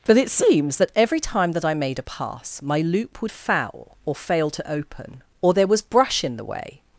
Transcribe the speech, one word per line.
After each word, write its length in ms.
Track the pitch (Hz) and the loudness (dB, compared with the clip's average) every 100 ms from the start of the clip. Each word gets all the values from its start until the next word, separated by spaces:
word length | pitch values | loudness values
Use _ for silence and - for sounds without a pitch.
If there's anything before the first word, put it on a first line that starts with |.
But 140 | - 226 | 6 4
it 140 | 247 | 4
seems 460 | - 240 165 143 - | 2 4 4 2 0
that 160 | 190 - | 0 4
every 240 | 226 320 | 2 2
time 320 | - 214 175 | -2 0 0
that 120 | 170 | 0
I 100 | 160 | -2
made 240 | 156 139 131 | -2 -4 -6
a 40 | |
pass, 600 | - - 120 117 - - | -10 -10 -8 -8 -14 -12
my 200 | 143 147 | -2 0
loop 400 | 165 185 240 - | 2 0 -2 -8
would 100 | 220 | -8
foul 680 | - - 180 113 - - _ | -6 -2 -2 -2 -10 -20 _
or 100 | - | -6
fail 340 | 143 - 170 151 | -6 -2 0 0
to 200 | - - | -4 -6
open 520 | 151 143 - - 131 _ _ | -6 -6 -14 -16 -18 _ _
or 120 | 180 | 2
there 140 | 180 196 | 4 4
was 140 | 214 | 2
brush 420 | - 233 262 - | 4 2 4 0
in 140 | 143 117 | -4 -6
the 80 | |
way." 360 | 104 - - 143 _ | -8 -10 -10 -18 _